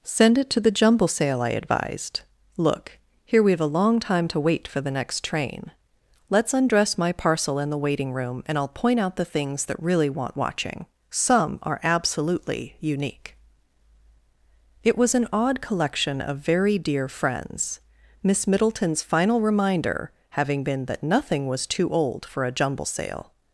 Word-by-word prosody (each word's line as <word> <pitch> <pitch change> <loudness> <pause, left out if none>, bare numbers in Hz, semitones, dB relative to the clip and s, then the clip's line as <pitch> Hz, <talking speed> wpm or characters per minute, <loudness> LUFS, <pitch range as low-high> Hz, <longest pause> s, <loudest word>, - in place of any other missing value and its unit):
"Send 230 0 +6
it 275 -1 +1
to 235 - +2
the 225 0 +5
jumble 220 -2 +5
sale," 145 -6 0
I 120 - 0
advised. - - -3 0.4
"Look - - -1 0.3
here 225 -1 +5
we've 185 -5 +4
a 155 +1 0
long 220 +5 +4
time 180 -6 0
to 165 - -2
wait 160 +1 0
for 140 - -4
the 140 - -4
next 135 -3 -3
train; - - -4 0.6
let's 220 +5 +3
undress 215 -6 +4
my 175 -1 +1
parcel 160 -5 0
in 145 0 -3
the 150 - -3
waiting 145 -2 -2
room, 125 -1 -5
and 155 -1 -1
I'll 140 -1 -1
point 240 - +1
out 185 -3 -1
the 175 -1 -3
things 140 -4 -3
that - - -7
really 165 -3 +2
want 135 - -6
watching. - - -4 0.2
Some - - +3
are - - -4
absolutely 170 0 -1
unique." 140 - -5 1.5
It 230 -1 +4
was 245 +1 +4
an 240 -3 +2
odd 255 +5 +1
collection 150 - -1
of 145 -1 -5
very 185 +8 +2
dear 140 -6 -2
friends, - - -3 0.4
Miss 195 +1 +2
Middleton's 195 -5 +2
final 210 +9 +2
reminder 195 -7 0 0.2
having 145 -1 -1
been 135 -2 -3
that 130 - -7
nothing 170 - 0
was 130 0 -2
too 180 -3 0
old 155 -8 -1
for 135 -2 -4
a 125 - -2
jumble 135 +1 -2
sale. - - -6
165 Hz, 170 wpm, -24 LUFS, 145-210 Hz, 1.5 s, Send